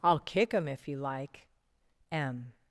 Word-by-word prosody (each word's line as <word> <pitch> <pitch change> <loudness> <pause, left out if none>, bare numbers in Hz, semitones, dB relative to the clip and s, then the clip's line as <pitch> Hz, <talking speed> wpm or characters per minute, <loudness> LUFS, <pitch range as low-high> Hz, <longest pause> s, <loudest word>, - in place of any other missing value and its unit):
I'll 170 -2 +8
kick 225 - +3
him 190 -8 +3
if 135 +1 -7
you 145 -1 -4
like." 135 0 -6 0.6
M. 125 -6 -3
140 Hz, 155 wpm, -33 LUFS, 135-170 Hz, 0.6 s, I'll